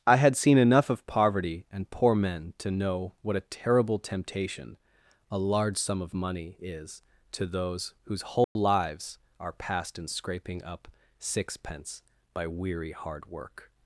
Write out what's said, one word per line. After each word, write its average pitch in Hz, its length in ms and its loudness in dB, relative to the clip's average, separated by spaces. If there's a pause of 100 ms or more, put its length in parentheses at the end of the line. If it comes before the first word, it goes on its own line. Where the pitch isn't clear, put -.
I 120 80 10
had 135 200 6
seen 143 220 6
enough 127 320 8
of 120 160 -2
poverty 95 640 0
and 98 180 -8
poor 120 260 4
men 87 420 -2
to 101 140 -4
know 95 500 -2
what 104 140 -2
a 95 60 -2
terrible 117 580 2
temptation 95 760 -6 (520)
a 101 80 -4
large 101 400 0
sum 95 240 -2
of 87 120 -8
money 90 460 -6
is 82 440 -14 (280)
to - 140 -4
those 90 480 -4 (120)
whose 101 180 -6
whole - 360 0
lives 92 600 0 (200)
are 87 140 -10
passed - 440 -6
in 82 100 -10
scraping 90 560 -8
up 85 240 -14 (320)
sixpence - 840 -8 (320)
by 85 140 -4
weary 85 440 -4
hard - 360 -10
work. - 440 -14 (140)